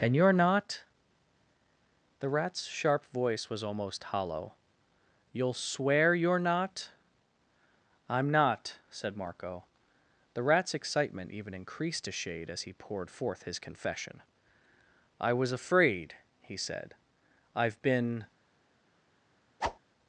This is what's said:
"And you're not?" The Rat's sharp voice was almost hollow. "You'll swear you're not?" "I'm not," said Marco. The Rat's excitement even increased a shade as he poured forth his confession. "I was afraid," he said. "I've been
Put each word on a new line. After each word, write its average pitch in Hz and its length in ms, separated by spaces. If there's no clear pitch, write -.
"And 120 140
you're 185 180
not?" 180 480
The 139 80
Rat's 156 360
sharp - 460
voice 123 400
was 107 120
almost 104 420
hollow. 92 500
"You'll 127 220
swear 147 640
you're 175 240
not?" 175 500
"I'm 131 220
not," 147 460
said 101 260
Marco. 90 500
The 123 80
Rat's 156 320
excitement 113 560
even 101 240
increased 151 540
a 101 40
shade 82 380
as 87 140
he 92 100
poured 92 380
forth 110 340
his 90 160
confession. - 640
"I 120 140
was 123 180
afraid," 123 640
he 98 100
said. - 380
"I've 117 280
been 120 440